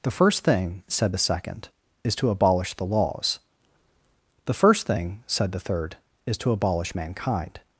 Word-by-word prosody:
"'The 130 - -1
first 190 +4 +4
thing,' 90 0 +1
said 110 -5 +1
the 95 - -4
second, - - -1 0.3
'is 115 -4 0
to 130 - +1
abolish 95 -2 +3
the 95 - -5
laws.' 105 0 0 1.1
'"The - - -1
first - - +6
thing,' 90 +7 -3
said 95 - 0
the 95 - -5
third, 85 -3 -5 0.3
'is 110 - -2
to 125 - +1
abolish 95 -4 -1
mankind.'" 90 -1 -5
95 Hz, 160 wpm, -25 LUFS, 90-110 Hz, 1.1 s, first